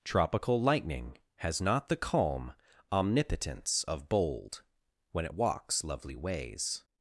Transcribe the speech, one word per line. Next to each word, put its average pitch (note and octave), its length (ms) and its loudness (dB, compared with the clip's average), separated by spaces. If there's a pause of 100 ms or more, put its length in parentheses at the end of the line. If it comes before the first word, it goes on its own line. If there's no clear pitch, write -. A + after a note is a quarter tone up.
Tropical G#2+ 580 2
lightning D2+ 560 0 (200)
has E2 240 -2
not G#2 260 2
the E3 80 2
calm C#2+ 580 0 (380)
omnipotence G2 920 2
of D2+ 260 -4
bold D2 520 0 (500)
when E2 140 0
it D#2 80 -8
walks - 520 -2
lovely C#2 320 -6
ways. C#2 720 -6 (160)